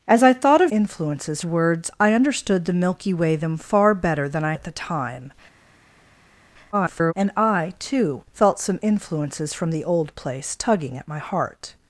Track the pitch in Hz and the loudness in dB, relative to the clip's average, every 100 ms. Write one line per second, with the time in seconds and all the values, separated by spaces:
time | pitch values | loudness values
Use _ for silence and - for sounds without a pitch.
0 | - 226 262 254 277 311 359 214 208 - | 4 6 6 6 4 4 4 2 -2 -2
1 | 151 143 - 151 170 165 165 165 - - | -4 -4 -6 -6 -2 2 2 0 -4 0
2 | 214 226 277 247 - 190 170 175 180 180 | 2 4 2 0 0 0 0 0 0 -2
3 | 196 175 165 160 160 160 - 208 208 208 | -4 0 0 0 -2 -6 0 4 4 2
4 | 170 147 143 156 156 156 175 - - 165 | 0 -2 -2 -2 -4 -4 -8 -12 -8 -6
5 | 123 127 135 - - _ _ _ _ _ | -6 -10 -16 -20 -20 _ _ _ _ _
6 | _ _ _ _ _ - - 202 175 - | _ _ _ _ _ -20 -4 -2 -2 0
7 | 165 180 196 - 220 196 165 - - 269 | -2 0 -2 2 2 2 -2 -8 -4 0
8 | 185 131 _ - 202 - - 185 214 208 | 0 -2 _ 2 2 2 -4 -2 0 -2
9 | - 156 147 - 151 - 165 160 160 175 | -2 -4 -4 -6 -8 -4 -4 -4 0 0
10 | 151 - 143 127 - - - 208 147 175 | -2 -6 -8 -8 -10 -4 0 0 -2 -10
11 | - 151 - 180 135 - - _ | -10 -12 -6 -4 -4 -8 -20 _